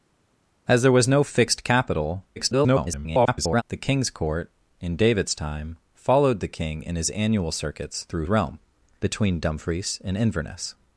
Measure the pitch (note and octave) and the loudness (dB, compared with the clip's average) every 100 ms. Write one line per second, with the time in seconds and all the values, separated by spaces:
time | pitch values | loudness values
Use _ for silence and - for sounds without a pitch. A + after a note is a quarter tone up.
0 | _ _ _ _ _ _ - B2 C3 B2+ | _ _ _ _ _ _ 2 4 6 6
1 | A#2+ C#3+ C#3+ - A2+ - - B2 - D#2+ | 6 2 2 2 2 0 2 2 2 -2
2 | D#2 F#2 _ - - C3 C#3 C3 D2 C#2+ | -2 -6 _ -8 -2 2 4 2 0 -6
3 | D#2 G2+ A#2+ B2 G2 A#2 - - - C#3 | -2 2 2 2 0 0 -2 -6 -2 0
4 | B2+ - D#2+ D#2+ E2+ _ _ _ F2+ E2 | -2 -2 -2 -2 -6 _ _ _ -6 2
5 | A2 G#2 E2 - E2+ D2+ D#2 E2+ _ _ | 4 4 -2 -4 -6 -6 -10 -12 _ _
6 | - C3 C#3+ G#2 D#2+ - D#2+ D#2 C#2+ E2+ | 0 4 4 0 -4 -6 -6 -6 -6 -4
7 | D#2+ - G#2+ G#2+ E2 - D2+ - D2 - | -4 -2 0 0 0 -4 -8 -8 -10 -10
8 | - E2+ D#2 A2 D2+ - _ _ _ _ | -6 -6 0 0 0 -8 _ _ _ _
9 | G2+ - G2+ E2+ E2 D#2 - E2 - - | -6 0 0 0 -2 -2 -4 -4 -4 -8
10 | F#2+ F#2+ A#2 E2+ D2 F#2 - - _ | -6 0 0 0 -8 -10 -14 -14 _